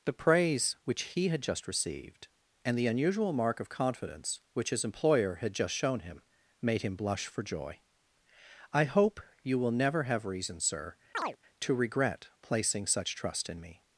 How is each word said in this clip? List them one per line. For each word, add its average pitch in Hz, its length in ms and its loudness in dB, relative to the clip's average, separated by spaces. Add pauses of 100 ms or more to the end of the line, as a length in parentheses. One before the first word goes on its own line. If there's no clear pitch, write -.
The 139 100 0
praise 165 680 4
which - 300 -4
he 180 140 2
had 160 140 0
just - 260 -2
received - 640 -6 (360)
and 120 120 2
the 120 100 2
unusual 175 460 0
mark 117 260 0
of 117 100 -6
confidence 92 720 -4 (120)
which - 180 -2
his 120 120 -2
employer 110 520 2
had 104 180 -4
just 92 220 -2
shown 131 240 0
him 85 240 -12 (360)
made 113 220 0
him 95 160 -2
blush 101 300 -2
for - 160 -8
joy. 78 400 -8 (880)
"I 147 140 4
hope 202 340 4 (220)
you 131 160 2
will 120 140 2
never 139 320 2
have 120 200 0
reason, 92 380 -4
sir, - 340 -4 (640)
to - 120 2
regret 123 560 0 (140)
placing 107 420 0
such - 300 -2
trust - 340 -6
in 85 100 -8
me." 82 240 -16 (140)